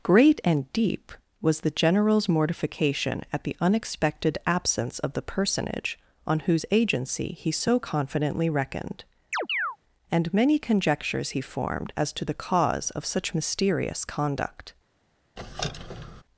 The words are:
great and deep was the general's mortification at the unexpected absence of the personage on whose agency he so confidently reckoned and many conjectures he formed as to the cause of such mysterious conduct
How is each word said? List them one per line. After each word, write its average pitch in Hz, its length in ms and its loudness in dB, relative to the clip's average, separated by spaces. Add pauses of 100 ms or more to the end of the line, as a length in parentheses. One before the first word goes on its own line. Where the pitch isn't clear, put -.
great 269 400 8
and 151 300 2
deep - 380 -2 (320)
was 156 180 2
the 160 80 0
general's 208 580 4
mortification 156 1040 0
at - 120 -4
the - 180 -4
unexpected 170 840 0
absence - 520 -2
of - 140 -4
the - 80 -2
personage - 800 -4 (260)
on 156 160 0
whose 165 300 2
agency 190 680 0
he 160 120 -2
so 240 280 2
confidently 151 720 0
reckoned - 540 -4 (1080)
and 165 200 2
many 277 280 4
conjectures 151 680 0
he 139 100 -4
formed - 560 -6
as 147 160 -2
to - 120 -6
the - 100 -4
cause 135 580 0
of - 140 -8
such - 280 -4
mysterious 160 720 -2
conduct - 680 -4 (1600)